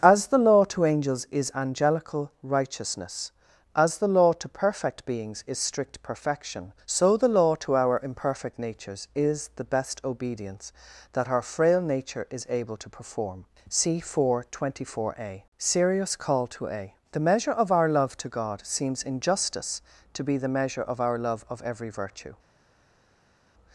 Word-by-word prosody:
As 195 +2 +10
the 270 - +5
law 215 -4 +9
to 185 -2 -1
angels 140 -5 +2
is 140 -3 -1
angelical 145 +3 0
righteousness, 135 0 -3 0.4
as 160 +1 +4
the 210 - +2
law 180 -3 +7
to 165 - -10
perfect 200 +1 -2
beings 110 -5 -6
is - - -5
strict - - -3
perfection, 145 -10 -6
so 190 +4 +5
the 255 - +5
law 180 -9 +5
to 140 -3 0
our 125 -1 +4
imperfect 135 -2 -5
natures 105 -4 -9
is 150 +1 0
the 130 - -6
best 130 +2 -2
obedience 115 -6 -7 0.4
that 125 0 -1
our 125 -2 +1
frail 165 +7 +4
nature 135 -6 -3
is 125 -2 -8
able 115 -3 -3
to 105 - -14
perform 100 -4 -8 0.2
c 165 - +3
four 130 -7 +1
twenty 135 +1 -6
four 110 -2 -4
A 100 -3 -11
SERIOUS 185 +1 +2
CALL 130 -5 0
TO - - -9
A 105 -1 -8 0.2
The 155 +1 -1
measure 225 +10 +4
of 225 -4 +1
our 170 -3 +6
love 140 -4 +2
to 135 - -7
God 110 -4 -6
seems 130 -3 -2
injustice 135 +9 -1 0.3
to 145 - -5
be 140 0 0
the 135 0 -2
measure 135 -1 -1
of 125 0 -5
our 120 -1 0
love 115 -1 -3
of 125 0 -10
every 115 -2 -7
virtue. 100 -1 -10
135 Hz, 160 wpm, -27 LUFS, 120-160 Hz, 0.4 s, As